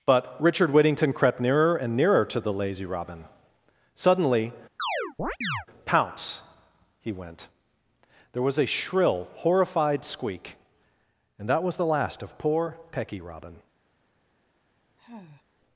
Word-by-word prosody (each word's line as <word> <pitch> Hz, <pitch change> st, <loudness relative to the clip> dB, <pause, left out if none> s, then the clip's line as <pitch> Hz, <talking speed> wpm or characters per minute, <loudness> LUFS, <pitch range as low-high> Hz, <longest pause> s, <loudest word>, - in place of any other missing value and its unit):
But 125 Hz, -1 st, +3 dB
Richard 170 Hz, 0 st, +4 dB
Whittington 150 Hz, -1 st, +5 dB
crept 125 Hz, -2 st, +2 dB
nearer 150 Hz, +7 st, +4 dB
and 120 Hz, -7 st, -3 dB
nearer 180 Hz, +11 st, +5 dB
to 120 Hz, -, -3 dB
the 105 Hz, -2 st, -3 dB
lazy 100 Hz, -1 st, -5 dB
robin. 85 Hz, -2 st, -8 dB, 0.7 s
Suddenly, 135 Hz, -12 st, +3 dB, 1.3 s
pounce! -, -, +1 dB, 0.6 s
he 110 Hz, -, -7 dB
went. 85 Hz, -4 st, -14 dB, 0.8 s
There 125 Hz, -, -3 dB
was 135 Hz, +2 st, 0 dB
a -, -, +3 dB
shrill, 180 Hz, -, +1 dB
horrified 165 Hz, -5 st, +1 dB
squeak, -, -, -6 dB, 0.8 s
and 105 Hz, -, -11 dB
that 160 Hz, -, +2 dB
was 180 Hz, -2 st, -2 dB
the 180 Hz, -, -1 dB
last 155 Hz, -3 st, -1 dB
of -, -, -14 dB
poor 160 Hz, +1 st, -1 dB
Pecky 110 Hz, -, -7 dB
Robin. 85 Hz, 0 st, -16 dB
135 Hz, 115 wpm, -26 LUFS, 100-165 Hz, 1.3 s, Whittington